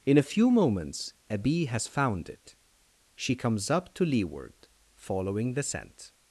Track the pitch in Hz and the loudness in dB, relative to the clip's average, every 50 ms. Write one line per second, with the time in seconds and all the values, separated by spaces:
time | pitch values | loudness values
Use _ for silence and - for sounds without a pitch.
0 | _ 139 139 147 139 - - - - 254 247 233 180 131 101 92 78 71 71 - | _ 6 4 6 4 4 2 2 4 4 6 4 4 4 2 0 -2 -6 -8 -10
1 | - - _ _ _ _ 110 101 101 131 156 175 160 120 117 113 - - - 143 | -12 -12 _ _ _ _ -6 -2 0 0 0 0 0 -2 -2 -4 -6 -4 -2 0
2 | 139 127 101 85 73 - - _ _ - - _ _ _ _ _ _ _ _ _ | 0 0 0 -2 -6 -10 -14 _ _ -20 -20 _ _ _ _ _ _ _ _ _
3 | _ _ _ - - - 123 - - 120 113 104 101 - 143 185 185 - _ - | _ _ _ -8 -2 -2 -2 0 0 -2 0 0 0 0 0 -2 -2 -6 _ -2
4 | 185 160 135 113 98 80 71 71 62 57 - _ - _ _ _ _ _ _ _ | 0 2 2 0 0 -2 -6 -10 -14 -14 -18 _ -20 _ _ _ _ _ _ _
5 | - - 101 95 92 98 98 107 117 127 120 143 139 - - 73 55 - - - | -8 -4 -4 -2 -2 -2 -2 -2 -2 -2 -4 -4 -6 -4 -6 -8 -10 -14 -20 -20
6 | - - _ _ _ _ | -20 -20 _ _ _ _